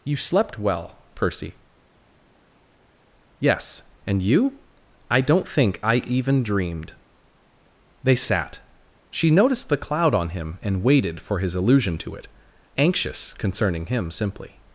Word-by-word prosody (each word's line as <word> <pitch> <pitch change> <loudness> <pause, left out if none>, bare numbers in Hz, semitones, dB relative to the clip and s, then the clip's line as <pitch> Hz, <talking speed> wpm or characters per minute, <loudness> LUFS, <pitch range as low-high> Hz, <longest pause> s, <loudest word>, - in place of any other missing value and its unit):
'You 145 +1 -2
slept 190 - +1
well, 100 -6 -4
Percy?' - - -4 1.8
'Yes; - - +2 0.2
and 100 -1 0
you?' 260 - +2 0.5
'I 125 +2 +4
don't 155 +8 +2
think 120 -10 +1
I 115 +2 +3
even 130 +2 +1
dreamed.' 90 -7 -4 1.1
They 130 0 +5
sat. - - 0 0.5
She 165 - +1
noticed 235 - +4
the 145 - +2
cloud 155 0 +1
on 85 -4 0
him 80 0 -8
and 95 -3 -2
waited 125 - +3
for 105 -3 -4
his 90 -2 -2
allusion 95 -1 +3
to - - -9
it, - - -16 0.5
anxious 160 +6 +1
concerning 90 -4 -1
him 115 -10 -2
simply. 100 +3 -5
115 Hz, 130 wpm, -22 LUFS, 90-145 Hz, 1.8 s, They